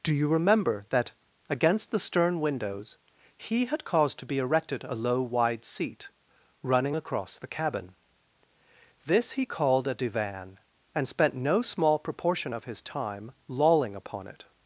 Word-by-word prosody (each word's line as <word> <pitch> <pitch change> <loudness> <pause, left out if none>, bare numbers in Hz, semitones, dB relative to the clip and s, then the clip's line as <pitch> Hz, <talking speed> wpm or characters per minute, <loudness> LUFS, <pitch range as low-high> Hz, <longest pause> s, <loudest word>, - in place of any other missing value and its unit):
Do 155 - +2
you 145 0 +2
remember 160 - +3
that, 125 -2 +2 0.4
against 200 +9 +2
the 215 - +1
stern 175 -1 +2
windows, 105 -9 -3 0.4
he 235 +3 -1
had 305 +5 -3
caused 155 -5 +2
to - - -9
be 140 - -3
erected 140 +1 0
a 125 - -5
low 120 +2 0
wide 120 -2 0
seat - - -5 0.5
running 130 +3 +2
across 160 - -5
the - - -13
cabin? 90 +1 -4 1.1
This 220 +9 +3
he 265 -1 -1
called 135 - +2
a 130 - 0
divan, 100 -6 -4 0.3
and 145 -5 -1
spent 150 0 +3
no 145 - +2
small 155 -10 +3
proportion 165 -2 -2
of 115 -1 -6
his - - -8
time 105 +3 -6
lolling 145 -4 +4
upon 100 - -10
it. - - -16
140 Hz, 155 wpm, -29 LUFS, 120-165 Hz, 1.1 s, lolling